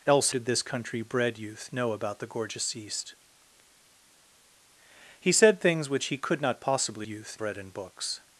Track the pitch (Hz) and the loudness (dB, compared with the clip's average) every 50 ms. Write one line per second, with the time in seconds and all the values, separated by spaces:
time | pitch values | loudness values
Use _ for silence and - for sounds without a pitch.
0 | - 147 143 139 131 - - 127 113 120 120 - - - - 120 113 - - 117 | 6 6 6 6 6 2 0 0 0 0 0 0 -2 -4 -6 -6 -6 -6 -6 -6
1 | 110 110 - 123 120 120 110 107 110 104 110 - - - - 127 123 117 107 104 | -6 -2 0 2 2 0 0 -4 -12 -12 -12 -14 -14 -8 -4 -2 -2 -2 -2 -2
2 | 113 104 104 - 123 110 - 120 110 107 - 110 - - - 120 107 101 - - | -4 -6 -6 -8 -12 -8 -6 -6 -6 -6 -6 -6 -6 -6 -6 -8 -10 -8 -10 -10
3 | - - - - - _ _ _ _ _ _ - _ _ _ _ _ _ _ _ | -10 -12 -18 -20 -20 _ _ _ _ _ _ -20 _ _ _ _ _ _ _ _
4 | _ _ _ _ _ _ _ _ _ _ _ _ _ _ _ _ - - - - | _ _ _ _ _ _ _ _ _ _ _ _ _ _ _ _ -20 -20 -20 -20
5 | - - - - - 180 175 - 220 220 208 - - 180 165 160 151 139 139 131 | -20 -20 -20 -2 2 2 8 10 10 8 8 6 2 2 2 2 -2 -2 -2 -2
6 | - - 143 131 - - 175 139 147 127 113 - - 139 135 131 - - 110 107 | -2 -2 -4 -4 -2 -2 -2 0 0 -2 -2 -2 0 0 0 0 -2 -4 -6 -8
7 | 107 107 104 107 107 - - - 110 104 101 101 95 95 92 107 95 90 - - | -10 -10 -10 -12 -12 -14 -10 -6 -6 -6 -6 -8 -12 -12 -10 -10 -12 -12 -12 -10
8 | - - - - - _ _ | -8 -8 -8 -10 -14 _ _